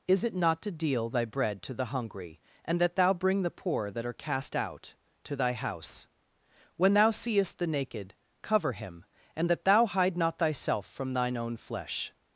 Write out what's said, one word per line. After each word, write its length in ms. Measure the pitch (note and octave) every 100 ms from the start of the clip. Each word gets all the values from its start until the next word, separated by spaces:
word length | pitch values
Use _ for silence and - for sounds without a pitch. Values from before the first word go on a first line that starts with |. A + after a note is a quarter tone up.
| -
Is 160 | F#3
it 100 | A3+
not 300 | F3+ E3+ E3
to 80 | G#3
deal 380 | D#3+ D#3 B2+ A2+
thy 140 | A#2+
bread 360 | A#2 C3+ A2+ G2+
to 140 | -
the 100 | A2
hungry, 560 | G#2+ C3 A2+ G2 F2 D#2 _ _
and 160 | - E3+
that 140 | F3
thou 180 | - F3+
bring 300 | F3+ F#3 G3
the 80 | F3
poor 400 | - F#3 C3 G#2
that 140 | A2+
are 80 | A#2+
cast 420 | - - C3+ -
out, 400 | C#3 G2+ D2+ - _ _ _
to 100 | -
thy 180 | C3+ B2+
house: 540 | A#2 B2 F2 - - - _ _ _ _ _ _
when 200 | - F#3
thou 160 | G3+ A3
seest 480 | A3 A#3+ G#3 G3 -
the 80 | F3
naked, 480 | D3+ C3+ A2+ G2 - _ _
cover 300 | - G#3+ D3+
him: 320 | G2+ G2+ F2 - _ _
and 140 | - E3
that 140 | E3+
thou 200 | - G#3
hide 320 | A3+ F#3+ F#3 E3+
not 220 | E3 -
thyself 480 | D#3+ D3+ - A2+ -
from 260 | - C3
thine 240 | B2+ B2 B2
own 180 | A#2
flesh?" 580 | A#2 - G#2+ E2 - - _ _